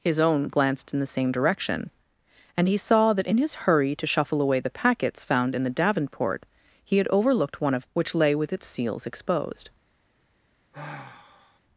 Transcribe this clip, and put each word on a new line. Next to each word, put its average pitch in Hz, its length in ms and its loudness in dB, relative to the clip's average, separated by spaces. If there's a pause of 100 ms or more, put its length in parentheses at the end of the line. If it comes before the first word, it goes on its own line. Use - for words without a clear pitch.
His 156 180 0
own 156 280 2
glanced 135 460 0
in 143 60 -2
the 139 60 -2
same 131 260 -2
direction 127 600 -2 (640)
and 180 100 2
he 190 80 0
saw 220 380 4
that 190 120 0
in 220 120 0
his 285 260 -2
hurry 147 320 4
to - 100 -6
shuffle 147 360 0
away 139 180 2
the 127 100 -4
packets - 540 -2
found 127 320 0
in 131 80 -2
the 131 60 -2
davenport 147 760 -2 (380)
he 196 140 0
had 196 100 0
overlooked 202 540 0
one 143 120 2
of 127 200 -4
which 170 220 -2
lay 151 200 4
with 151 180 -2
its - 140 -8
seals 117 400 -6
exposed. - 640 -6 (2000)